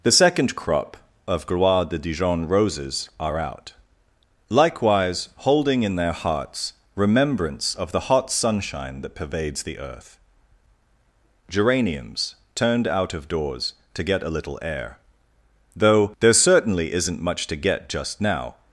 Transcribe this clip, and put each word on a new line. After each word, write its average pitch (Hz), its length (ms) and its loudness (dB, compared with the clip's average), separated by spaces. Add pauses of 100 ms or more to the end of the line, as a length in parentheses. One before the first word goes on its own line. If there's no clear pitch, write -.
The 120 80 4
second 170 440 4
crop - 420 -2 (300)
of 87 180 -2
Gloire 92 400 4
de 82 140 -4
Dijon 82 480 -2
roses 80 600 0 (120)
are 78 180 -4
out, 76 360 -8 (760)
likewise 104 880 2
holding 139 460 2
in 98 120 -2
their 85 160 0
hearts - 640 -6 (220)
remembrance 104 800 0
of 92 180 -8
the 90 160 -4
hot 131 240 2
sunshine 71 680 -4
that - 140 -12
pervades 78 480 -6
the - 140 -10
earth. - 400 -16 (1300)
Geraniums, 95 840 -2 (200)
turned 117 320 0
out 92 260 -2
of 73 140 -10
doors 73 460 -4 (220)
"to 92 80 -4
get 95 200 0
a 82 60 -6
little 76 320 -6
air" 69 380 -8 (760)
(though 107 460 4
there 113 100 8
certainly 110 640 4
isn't 87 280 -4
much 87 260 -4
to 80 100 -6
get 82 320 -2
just - 320 -6
now!) 73 340 -2 (180)